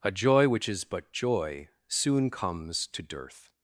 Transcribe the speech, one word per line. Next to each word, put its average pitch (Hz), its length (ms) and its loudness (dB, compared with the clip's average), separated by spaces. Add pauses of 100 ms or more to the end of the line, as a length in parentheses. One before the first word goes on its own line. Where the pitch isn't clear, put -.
A 101 60 0
joy 131 400 6
which 113 180 0
is 101 160 -4
but - 300 -8
joy 78 560 -2 (220)
soon 139 400 0
comes 82 580 -6
to - 140 -12
dearth. 71 500 -16 (120)